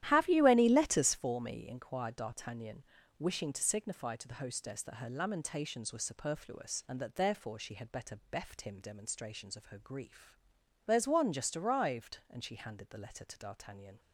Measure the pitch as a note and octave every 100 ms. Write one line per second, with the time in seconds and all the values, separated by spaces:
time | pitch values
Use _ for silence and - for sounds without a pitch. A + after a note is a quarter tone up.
0 | - D4 D#4+ D#4+ C#4+ A#3+ A#3 C4 D4+ -
1 | C3 - C3 A#2+ A#2+ A2+ A#2 B2 - C3
2 | A#2 A#2+ A2 - - A#2 A2 A#2 - -
3 | _ _ D#3+ - D3+ - - G#3+ G#3+ -
4 | A#2+ A2+ A#2+ A#2+ C3 - A2 G#2 - A2
5 | A#2+ C3 F#3+ F#3+ D3 D3+ D3+ - A2 -
6 | - - D3 D3+ - - - - - B2+
7 | A#2+ - F#3+ G#3 A2+ A2 - G2+ C#3 C3
8 | - G#2+ _ - - - A2 G2 G#2 G#2
9 | G#2+ - A2 G#2+ G2+ G#2 - G2+ - C3+
10 | - - - _ _ _ _ _ - A#3
11 | B3 E4 C4+ C#3 - E3 G3+ C4+ F3 A#2+
12 | - - _ B2+ - A2 A2+ G2+ G2+ G#2+
13 | G2 - - - G#2 G2+ - G2+ G2 G2
14 | _